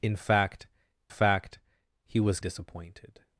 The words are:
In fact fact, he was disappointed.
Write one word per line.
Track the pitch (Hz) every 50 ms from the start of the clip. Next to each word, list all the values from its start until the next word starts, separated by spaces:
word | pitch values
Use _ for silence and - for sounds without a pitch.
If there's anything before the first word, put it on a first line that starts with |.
In | - 110 107
fact | 95 - - 107 101 98 95 - - - _ _ _ _ _ _ _ _
fact, | _ - - 110 101 98 95 - - - - _ _ _ _ _ _ _ _ _
he | _ - 113
was | 107 101 95
disappointed. | - - 92 - - 90 - - 90 85 85 95 - - - _ - _ _ _